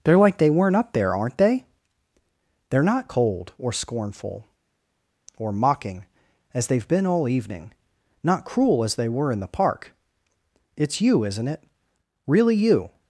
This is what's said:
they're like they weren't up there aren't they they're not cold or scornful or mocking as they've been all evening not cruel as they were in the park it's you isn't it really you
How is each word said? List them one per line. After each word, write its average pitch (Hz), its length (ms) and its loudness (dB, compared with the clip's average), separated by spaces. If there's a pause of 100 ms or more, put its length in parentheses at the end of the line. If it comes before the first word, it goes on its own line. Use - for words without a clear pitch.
they're 165 140 4
like 196 200 4
they 156 120 4
weren't 185 260 2
up 226 180 -2
there 95 220 0
aren't 110 220 -4
they 233 280 2 (1040)
they're 135 140 2
not 240 260 -2
cold 101 500 -2
or 123 140 -4
scornful 104 760 -8 (880)
or 110 160 -6
mocking 101 540 -2 (480)
as 123 140 -2
they've 127 200 -2
been 190 180 0
all 175 220 0
evening 104 440 -6 (540)
not 175 180 0
cruel 226 380 0
as 110 140 -2
they 117 120 -2
were 135 220 -2
in 113 80 -2
the 95 80 -6
park - 480 -4 (800)
it's 147 240 -2
you 202 240 2
isn't 104 240 -4
it 156 140 -8 (640)
really 226 300 4
you 196 340 2 (200)